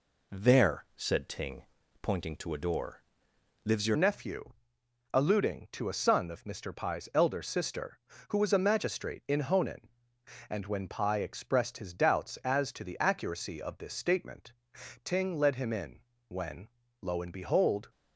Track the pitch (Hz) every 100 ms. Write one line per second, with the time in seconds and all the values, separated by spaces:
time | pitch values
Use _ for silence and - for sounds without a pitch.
0 | _ _ _ 98 110 131 92 71 - -
1 | - 80 71 - 71 65 - _ _ _
2 | - 95 80 78 85 76 87 80 62 -
3 | _ _ _ _ _ _ 107 110 104 110
4 | 190 - 107 73 - - _ _ _ _
5 | _ 131 147 208 123 71 90 - 107 -
6 | - 190 87 82 104 101 98 90 95 85
7 | - 147 165 92 - 180 - - - -
8 | _ - - 208 202 196 196 214 165 -
9 | 87 - - 147 135 190 120 - - _
10 | _ _ - - - 107 98 101 95 -
11 | 104 107 92 - - 131 117 - 95 87
12 | 156 90 - - 127 135 139 - 92 -
13 | 175 196 98 82 - 80 87 82 76 -
14 | - 185 62 - - _ _ - - -
15 | - 185 190 165 143 127 120 107 73 62
16 | _ _ _ 90 82 73 107 _ _ _
17 | 92 87 87 92 90 165 170 101 - _
18 | _